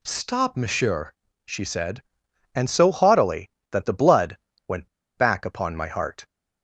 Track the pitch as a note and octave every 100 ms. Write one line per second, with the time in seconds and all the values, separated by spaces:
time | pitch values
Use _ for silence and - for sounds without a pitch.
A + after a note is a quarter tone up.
0 | - - - B3 C4 C3 A#2 - A#2+ E2
1 | D#2+ _ _ _ - - G2 F2+ E2+ G#2+
2 | _ _ _ _ _ - B2+ - F3+ -
3 | F#3+ G#3+ G2 D#2+ F#2+ _ _ G2 G#2 F#2+
4 | D3+ C3+ E2+ - _ _ - F2+ - _
5 | _ _ A#2+ F#2+ - - F2 E2 D#2+ -
6 | D#2 - - _ _ _